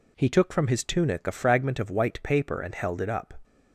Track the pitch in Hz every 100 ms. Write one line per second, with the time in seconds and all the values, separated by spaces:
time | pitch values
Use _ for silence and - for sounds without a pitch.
0 | _ - 131 - 180 - 135 123 - 180
1 | 156 87 - - 127 123 135 127 101 95
2 | 117 - - 143 143 92 90 - 95 90
3 | 95 113 - - - _ _